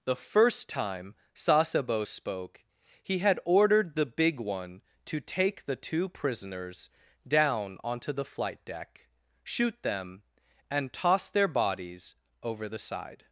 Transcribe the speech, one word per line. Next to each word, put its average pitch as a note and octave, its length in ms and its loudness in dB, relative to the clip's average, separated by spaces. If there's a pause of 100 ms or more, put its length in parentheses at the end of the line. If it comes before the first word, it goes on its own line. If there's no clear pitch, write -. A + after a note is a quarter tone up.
The B2+ 100 2
first - 520 4
time G2 460 -6 (220)
Sasebo C3+ 720 4
spoke - 580 -4 (400)
he F#3+ 160 0
had F#3+ 240 4
ordered G3 540 4
the D#3 100 4
big D#3+ 320 0
one F#2+ 440 -6 (240)
to D3+ 140 -4
take - 460 -4
the C3+ 100 -2
two F3 340 -4
prisoners F#2+ 800 -6 (360)
down B2 560 2
onto A#2+ 300 -4
the C3+ 140 -4
flight - 400 -6
deck, E2+ 420 -12 (360)
shoot - 380 -2
them, G2 420 -6 (460)
and C#3 220 -4
toss F3+ 380 2
their G3+ 180 2
bodies F#2+ 680 -2 (280)
over A2 240 -6
the G#2+ 120 -8
side. - 520 -6